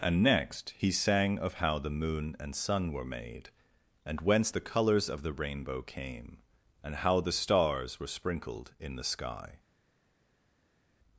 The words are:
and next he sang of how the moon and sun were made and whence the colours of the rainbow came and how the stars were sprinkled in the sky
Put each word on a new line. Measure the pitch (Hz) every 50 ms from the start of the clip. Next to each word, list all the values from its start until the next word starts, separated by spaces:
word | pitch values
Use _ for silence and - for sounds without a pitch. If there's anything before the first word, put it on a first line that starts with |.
| -
and | 87 85 87 107
next | 139 123 80 69 - - - - - -
he | - - 98
sang | 87 - - 107 101 98 98 98 101
of | - - 92 -
how | - 85 78 76
the | 73 69 73
moon | 73 76 80 80 80 78 76 78 - -
and | 76 71 69
sun | - - - 101 98 90 82
were | 73 67 64
made | 64 64 60 57 58 57 - - - _ _ _ _ _ _ _ _ _ _ _
and | - 80 78
whence | 82 95 104 110 110
the | - - 95
colours | - - - 117 113 110 107 104 95 -
of | - 76 71
the | 80 73
rainbow | 67 76 71 71 71 67 65 65 65
came | 64 - - - 67 65 62 58 58 - - - _ _ _ _ _ _ _ _
and | - 73 76
how | 69 80 92 92 90
the | 85 90
stars | 82 - - - 104 92 82 76 71 65 64 62 - -
were | 71
sprinkled | - - - - 90 87 82 - - 58 55 62 - _ _
in | - 71 65
the | 62 60
sky | - - - 67 64 58 50 50 50 - - _ _ _ _ _ _ _ _ _ _ _ _ _ _ _ _ _ _ _ _ _ _ _ _ _ _ _ _ _ _ _